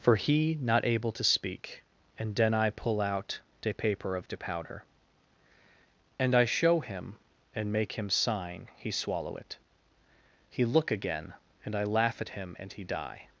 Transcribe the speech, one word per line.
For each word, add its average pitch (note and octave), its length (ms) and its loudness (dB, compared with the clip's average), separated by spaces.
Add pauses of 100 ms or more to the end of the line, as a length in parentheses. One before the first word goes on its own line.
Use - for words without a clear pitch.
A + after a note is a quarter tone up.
for A#2 140 8
he D#3 440 2
not A#2 260 4
able A#2 260 2
to A2 120 -6
speak, - 600 -2 (340)
and A2 160 -4
den A2 200 4
I A2 180 4
pull G#2+ 280 -2
out G2+ 400 -2 (220)
de G#2+ 120 -2
paper G2+ 420 -2
of F#2 120 -6
de - 80 -6
powder, E2+ 480 -8 (1300)
and B2+ 180 4
I B2 100 8
show E3 340 4
him, G2 360 -8 (400)
and G#2+ 160 -2
make G#2+ 220 0
him G#2 160 -4
sign F#2 680 -2
he G#2+ 140 -6
swallow E2+ 440 -4
it: - 200 -12 (920)
he B2 160 2
look D3+ 260 2
again, F2+ 420 -4 (300)
and G#2+ 120 -4
I G#2 80 0
laugh A2 360 2
at A2 100 -6
him F#2 300 -10
and G2 140 -12
he G2+ 100 -10
die." D#2 420 -8 (160)